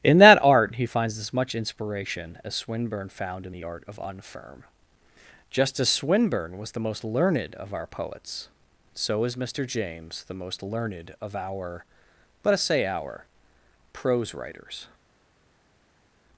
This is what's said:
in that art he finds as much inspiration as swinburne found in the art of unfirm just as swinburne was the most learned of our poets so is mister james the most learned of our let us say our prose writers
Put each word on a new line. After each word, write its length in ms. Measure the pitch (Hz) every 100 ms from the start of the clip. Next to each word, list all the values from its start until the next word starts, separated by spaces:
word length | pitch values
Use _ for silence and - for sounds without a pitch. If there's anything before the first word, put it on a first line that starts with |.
in 140 | - 165
that 220 | 208 202
art 340 | 139 131 104 117
he 80 | 120
finds 320 | 117 113 107
as 120 | 104
much 220 | 127 127
inspiration 840 | 117 107 - 107 101 95 - 85 85
as 120 | 104
swinburne 540 | - - 113 117 104 95
found 360 | - 95 92
in 80 | 92
the 140 | 90
art 200 | 85 85 -
of 80 | 104
unfirm 680 | 95 95 - - - - - _ _ _ _ _ - - _
just 300 | - 135 -
as 80 | 123
swinburne 720 | - 139 202 226 113 85 92
was 140 | 107
the 80 | 117
most 220 | 113 107
learned 520 | 113 117 185 147 82
of 180 | - 98
our 140 | 98 82
poets 600 | - 82 - - - - _ _ _ _
so 320 | - - 107
is 140 | 120 120
mister 260 | 127 -
james 600 | 127 117 92 82 82 - -
the 60 |
most 280 | 95 92 -
learned 500 | 95 113 113 90 82 -
of 120 | 104
our 520 | 101 92 98 90 87 - _ _ _ _ _
let 100 | -
us 120 | 196
say 200 | - 151
our 400 | 95 90 71 - - _ _ _ _ _ _
prose 420 | - 131 123 110
writers 540 | 71 62 - - - - _ _ _ _ _ _ _ _ _ _ _ _ _ _